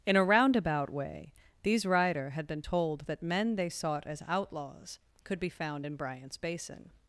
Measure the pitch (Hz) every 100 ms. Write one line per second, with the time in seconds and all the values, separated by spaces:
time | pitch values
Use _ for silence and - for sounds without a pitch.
0 | - 196 185 214 269 240 165 147 139 143
1 | 139 - - - - _ 202 226 190 180
2 | 180 151 135 147 151 151 - 180 165 151
3 | 147 151 170 180 226 208 175 - 165 147
4 | - 147 - 180 202 156 139 135 - -
5 | _ _ - 185 180 - 156 147 147 147
6 | 139 131 135 - 170 170 - - 170 -